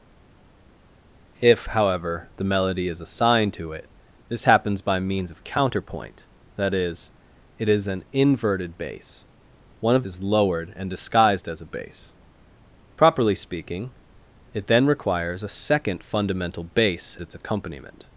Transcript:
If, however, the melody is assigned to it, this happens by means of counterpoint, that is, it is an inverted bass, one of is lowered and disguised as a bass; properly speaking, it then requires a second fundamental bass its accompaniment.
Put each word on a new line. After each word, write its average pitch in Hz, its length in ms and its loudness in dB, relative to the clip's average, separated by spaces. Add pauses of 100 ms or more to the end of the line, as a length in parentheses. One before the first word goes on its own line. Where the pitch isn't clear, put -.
(1400)
If, 120 260 6
however, 85 720 0
the 98 60 -2
melody 95 440 0
is 82 120 -6
assigned 113 540 2
to 82 180 -10
it, 78 160 -12 (400)
this 117 160 -8
happens 104 380 4
by 95 180 0
means 95 300 -4
of - 140 -18
counterpoint, 104 800 -4 (320)
that 98 180 0
is, 90 360 -4 (480)
it 107 100 -2
is 104 200 2
an 95 240 -6
inverted 107 640 0
bass, - 480 -12 (540)
one 117 160 4
of 127 100 0
is 90 160 -10
lowered 95 560 2
and 95 140 -6
disguised 101 580 2
as 82 140 -10
a 80 40 -16
bass; - 480 -12 (840)
properly 135 380 4
speaking, 90 580 -8 (600)
it 101 140 -8
then 123 200 4
requires 92 560 -2
a 104 60 -8
second 127 540 -2
fundamental 92 640 -2
bass 90 560 0
its - 140 -14
accompaniment. - 800 -8